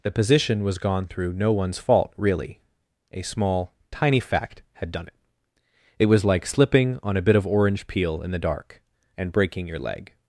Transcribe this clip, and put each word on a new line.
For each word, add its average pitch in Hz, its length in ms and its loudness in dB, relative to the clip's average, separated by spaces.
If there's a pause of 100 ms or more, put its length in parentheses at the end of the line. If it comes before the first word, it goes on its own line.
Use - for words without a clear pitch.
The 104 80 -4
position 113 520 2
was 98 160 -2
gone 95 260 -2
through 90 280 -6
no 104 180 0
one's 95 260 -2
fault - 400 2
really. 95 420 -2 (520)
A 95 100 -8
small, 92 520 -2 (180)
tiny 135 280 2
fact - 440 -4 (100)
had 85 200 -8
done 85 160 -8
it. - 60 -20 (840)
It 110 80 4
was 107 180 4
like 95 220 2
slipping 131 580 2
on 101 120 -2
a - 60 0
bit 107 140 4
of 98 100 2
orange 101 400 0
peel 82 360 -2
in 90 80 -8
the 90 80 -4
dark - 440 -6 (360)
and 92 140 -6
breaking 92 360 0
your 82 120 -8
leg. 58 340 -10 (160)